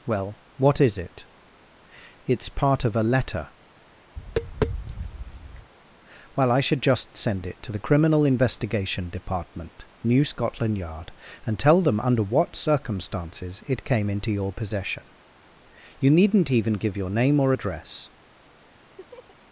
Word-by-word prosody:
"Well, 105 -2 -5 0.2
what 140 +2 +3
is 120 -8 +7
it?" 90 0 -12 1.0
"It's - - +2
part 135 -2 0
of 115 - -1
a 115 - +1
letter." 125 +3 -1 2.9
"Well, 130 -3 +2
I 130 - +3
should 140 -1 +1
just 125 -1 +3
send 95 -6 +2
it 90 - -11
to - - -9
the 105 - -7
Criminal 150 +4 +3
Investigation 115 -8 0
Department, 90 -2 -10 0.2
New 125 +5 +3
Scotland 115 -5 0
Yard, 80 -2 -11 0.3
and 110 - -4
tell 155 +6 +5
them 155 -11 +1
under 120 0 0
what 130 - -1
circumstances 95 - +1
it 130 -4 -4
came 110 -6 -1
into 100 +2 -4
your 100 -2 -3
possession. 100 0 -2 0.9
You 135 - +3
needn't 180 -2 +4
even 115 -3 +1
give 105 -1 -4
your 95 -2 -5
name 130 +8 +2
or 135 -1 +2
address. 130 - -5
115 Hz, 130 wpm, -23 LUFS, 100-135 Hz, 2.9 s, is